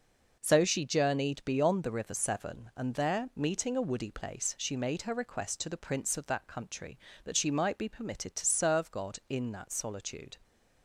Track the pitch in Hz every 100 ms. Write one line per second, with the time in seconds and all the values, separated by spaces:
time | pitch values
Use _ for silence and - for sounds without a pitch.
0 | _ _ _ _ - 156 180 - 143 160
1 | 143 139 143 143 - 131 156 196 135 113
2 | 110 107 - 104 - - 113 - 127 123
3 | 147 196 254 - 147 190 247 254 202 123
4 | 110 - - - - - - 131 123 160
5 | 226 233 240 - 101 - 165 170 - 135
6 | - - - 123 - - 104 - 78 -
7 | - - - - 156 143 180 - 214 -
8 | 214 - - - - - 165 160 165 104
9 | 98 - _ 131 123 98 - - 117 101
10 | - - - - _ _ _ _